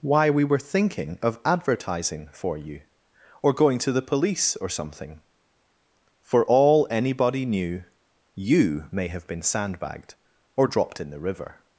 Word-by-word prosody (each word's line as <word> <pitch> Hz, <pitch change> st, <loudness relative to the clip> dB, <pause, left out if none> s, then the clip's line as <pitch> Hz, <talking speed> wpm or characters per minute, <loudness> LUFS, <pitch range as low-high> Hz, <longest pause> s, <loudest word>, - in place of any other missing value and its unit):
Why, 150 Hz, +1 st, +4 dB
we 145 Hz, 0 st, +3 dB
were 145 Hz, -1 st, +2 dB
thinking 140 Hz, -, -2 dB
of 115 Hz, 0 st, -1 dB
advertising 85 Hz, -, -1 dB
for 70 Hz, -, -5 dB
you, 75 Hz, -1 st, -13 dB, 0.6 s
or 140 Hz, -, +4 dB
going 140 Hz, -2 st, +4 dB
to 135 Hz, +2 st, 0 dB
the 130 Hz, 0 st, +1 dB
police 150 Hz, +8 st, +1 dB
or -, -, -6 dB
something. 75 Hz, +1 st, -8 dB, 1.0 s
For 120 Hz, -1 st, +2 dB
all 145 Hz, +5 st, +6 dB
anybody 130 Hz, +2 st, 0 dB
knew, 90 Hz, -5 st, -3 dB, 0.5 s
you 75 Hz, -6 st, +2 dB
may 95 Hz, -2 st, -3 dB
have 85 Hz, 0 st, -11 dB
been 85 Hz, 0 st, -8 dB
sandbagged 95 Hz, +2 st, -3 dB, 0.4 s
or -, -, +4 dB
dropped -, -, -2 dB
in 75 Hz, -, -9 dB
the 75 Hz, 0 st, -13 dB
river." 95 Hz, +2 st, -8 dB
115 Hz, 150 wpm, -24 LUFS, 85-140 Hz, 1.0 s, all